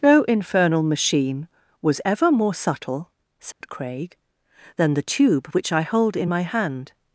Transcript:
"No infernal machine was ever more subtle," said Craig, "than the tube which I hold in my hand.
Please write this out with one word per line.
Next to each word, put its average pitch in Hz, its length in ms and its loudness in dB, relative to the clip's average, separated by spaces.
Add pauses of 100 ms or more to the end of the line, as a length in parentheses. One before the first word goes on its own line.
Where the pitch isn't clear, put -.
"No 285 220 6
infernal 180 580 2
machine 147 640 -2 (320)
was 151 260 0
ever 214 260 2
more 214 240 2
subtle," 143 560 -6 (300)
said - 280 -18
Craig, 131 480 -10 (600)
"than 156 180 2
the 143 80 0
tube 202 460 2
which - 240 -2
I 160 80 2
hold 220 340 0
in 175 160 -2
my 175 140 0
hand. 170 500 -4 (220)